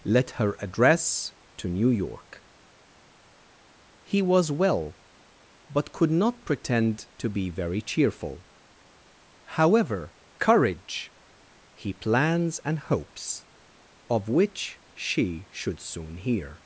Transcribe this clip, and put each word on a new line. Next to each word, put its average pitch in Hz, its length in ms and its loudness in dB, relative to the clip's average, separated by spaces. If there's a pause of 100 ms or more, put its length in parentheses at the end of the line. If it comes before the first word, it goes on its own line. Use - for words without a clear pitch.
Let 120 280 2
her 104 280 0
address 120 720 0 (240)
to 98 120 -6
New 98 200 2
York. 90 540 -4 (1600)
He 196 200 0
was 180 300 2
well, 143 460 0 (720)
but 143 240 -2
could 160 180 2
not 208 320 2
pretend 117 640 0 (100)
to 117 120 -4
be 98 200 -2
very 87 320 -2
cheerful. 98 640 -2 (1000)
However, 160 720 2 (240)
courage! - 760 2 (600)
He 98 200 -6
plans 160 720 0
and 156 120 -2
hopes, - 680 -6 (640)
of 107 180 0
which 165 540 -2 (120)
she 92 560 -4
should - 300 -6
soon 82 380 -12
hear. 90 480 -4